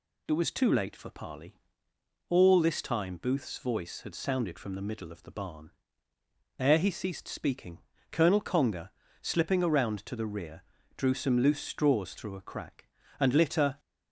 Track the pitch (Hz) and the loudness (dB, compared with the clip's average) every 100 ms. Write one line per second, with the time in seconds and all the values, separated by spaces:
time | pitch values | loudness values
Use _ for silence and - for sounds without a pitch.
0 | _ _ - 156 170 - 247 123 98 - | _ _ -2 0 0 2 2 2 0 -8
1 | - - 82 76 85 _ _ _ _ _ | -16 -12 -12 -10 -14 _ _ _ _ _
2 | _ _ _ 175 190 185 160 - - 113 | _ _ _ 6 8 6 4 0 -4 -2
3 | 95 90 127 139 - - 127 110 85 - | -2 -4 -2 -2 -4 -6 -2 -2 -4 -10
4 | 107 - - 131 101 - 101 95 104 110 | -12 -8 -4 -2 -4 -6 -8 -4 -4 -6
5 | 85 82 - - 95 78 78 _ _ _ | -8 -12 -12 -8 -8 -10 -16 _ _ _
6 | _ _ _ _ _ - 135 156 190 - | _ _ _ _ _ -2 2 4 2 -2
7 | 196 - - - 147 131 90 85 _ _ | -6 -6 -12 -4 -4 -4 -10 -14 _ _
8 | _ - 165 202 - 175 127 87 82 _ | _ 2 4 4 2 2 2 0 -8 _
9 | _ _ - 170 160 185 175 151 117 107 | _ _ -2 -2 2 2 4 2 2 -2
10 | - 113 110 104 82 78 _ _ _ - | -6 -6 -4 -4 -6 -10 _ _ _ -2
11 | 131 131 139 123 135 147 - - 147 117 | 0 0 2 4 4 0 -6 0 2 2
12 | 92 - 107 95 - 110 82 - _ _ | -2 -10 -10 -10 -10 -10 -10 -16 _ _
13 | _ - 135 139 156 - 143 139 _ _ | _ -2 2 4 2 2 0 -2 _ _
14 | _ | _